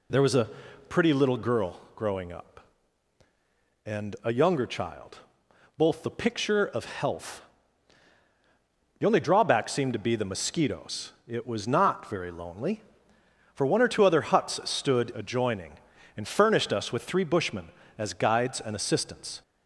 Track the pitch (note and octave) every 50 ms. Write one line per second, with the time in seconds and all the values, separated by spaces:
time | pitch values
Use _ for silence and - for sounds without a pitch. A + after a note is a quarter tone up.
0 | _ _ A2+ C3 C#3 C3 A#2+ C3 A2 - - - - - - - - - - F3+
1 | E3+ E3 D3 C3+ C#3+ C3 B2+ A#2 G2+ A#2 B2 A2+ G2 F2 E2+ - - - - -
2 | A2+ G#2 G2 F#2+ F2+ F2 E2+ E2 - _ _ - - _ _ _ _ _ _ _
3 | _ _ _ _ _ _ _ _ _ _ _ _ _ _ _ _ _ G#2+ G#2+ G#2
4 | G#2+ G#2 G2 - - A#2 A#2 B2 D3+ F#3 F#3 C#3 A#2 G2 - - F#2+ E2+ D#2 -
5 | - - - - - _ _ _ _ _ _ _ _ _ _ - D#3 E3 - -
6 | - - - - - A#3 - - - - G#3+ G#3 G3+ - - A#2 - - - -
7 | - C3+ F#2 D#2 - - - - - _ _ _ _ _ _ _ _ _ _ _
8 | _ _ _ _ _ _ _ _ _ _ _ _ _ _ _ _ _ _ _ _
9 | C3 G3 A#3+ - A#2+ C#3+ F3+ G#3 A3+ D3+ B2+ A2 - - - - C3+ C3 A#2+ A2
10 | F#2+ A#2 A#2 G#2+ G#2 F#2+ F#2+ - - - - E3+ D3+ A2+ F#2+ D#2 - - - -
11 | - - - _ _ - A#2 A#2 - B2 A#2 A2 G2 A#2 C3+ E3 G3 F3+ C3 -
12 | - - A2 F#2+ F2+ F2 E2+ E2 E2+ F2 E2+ G2 B2 F3 A3 G#3+ - - _ _
13 | _ _ _ _ _ _ _ _ _ _ _ - C#3 C3+ F3 A3 B3 A3+ - -
14 | G3+ F#3+ E3 D3 A#2 - F#3+ D#3+ - - - - - - - - - C#3+ C3 A#2+
15 | A#2+ A2 - A2 G#2 - A#2 B2+ B2+ B2 A2+ G2 E2+ D2+ - - - _ _ -
16 | - - _ - G#2+ - - - G3+ A3 G#3+ D3+ - - A2 G2+ - - - A#2+
17 | - - - F#3 F#3+ D3 E3 E3+ - - - G2 E2 E2 - - - - _ -
18 | G#2+ G2+ F#2 - - A2 A2 A#2+ B2 B2+ B2+ - - A2 G#2 G#2 - - E3 -
19 | - - - - - - - - _ _ _ _ _